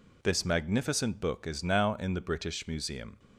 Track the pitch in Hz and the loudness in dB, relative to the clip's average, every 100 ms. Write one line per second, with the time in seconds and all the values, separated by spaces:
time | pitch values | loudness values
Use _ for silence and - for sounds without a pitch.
0 | - - - 90 90 85 78 110 143 143 | -20 -2 0 2 2 2 4 0 2 0
1 | 120 87 87 65 82 73 90 98 104 107 | 0 0 -2 -2 -6 -4 2 4 4 2
2 | 92 87 78 78 85 - - 80 73 67 | -2 -2 0 -2 -2 -6 -6 -6 -4 -8
3 | 57 - - | -10 -16 -20